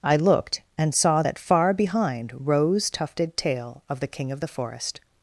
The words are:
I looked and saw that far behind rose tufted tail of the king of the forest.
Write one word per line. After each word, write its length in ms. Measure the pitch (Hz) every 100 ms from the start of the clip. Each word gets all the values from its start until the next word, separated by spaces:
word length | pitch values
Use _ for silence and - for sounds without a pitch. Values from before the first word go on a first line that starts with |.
I 120 | 151
looked 460 | 151 180 156 - - _ -
and 180 | 156
saw 260 | - 170 156
that 180 | 160 -
far 340 | - 170 180
behind 600 | 196 202 214 185 123 117
rose 540 | 131 135 147 156 202 -
tufted 460 | - 151 - 165 -
tail 460 | 165 127 120 127 _
of 120 | 135
the 60 | 139
king 240 | - 131
of 100 | 139
the 60 | 160
forest. 540 | - 120 117 - - _ _